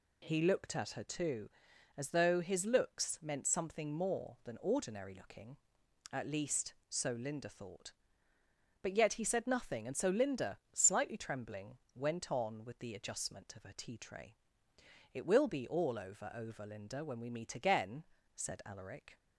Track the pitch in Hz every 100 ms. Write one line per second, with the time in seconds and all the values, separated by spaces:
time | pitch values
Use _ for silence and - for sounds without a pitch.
0 | _ _ - 160 170 196 - 143 104 -
1 | 104 - 170 120 104 _ _ - _ -
2 | 139 170 175 175 170 190 202 247 - -
3 | - - 151 143 - - 165 - 151 151
4 | 190 143 - - - 117 185 277 - 101
5 | 95 95 - - 104 143 _ _ _ _
6 | - 135 110 151 147 - - - _ -
7 | 135 120 131 147 117 - 95 87 - _
8 | _ _ _ _ _ _ _ _ 196 196
9 | 208 - 208 233 233 247 - 120 110 139
10 | 190 196 277 262 113 98 _ - - 196
11 | 285 226 - 135 110 101 104 127 _ 123
12 | 143 175 - 135 110 110 110 - 120 104
13 | - 107 - 98 - - - - - 113
14 | - - 64 _ _ _ _ - - -
15 | - 131 147 233 285 151 117 160 156 113
16 | 95 - 101 117 113 110 107 107 104 131
17 | 156 117 120 120 113 117 180 175 95 131
18 | - _ _ - - - - 98 95 143
19 | - - _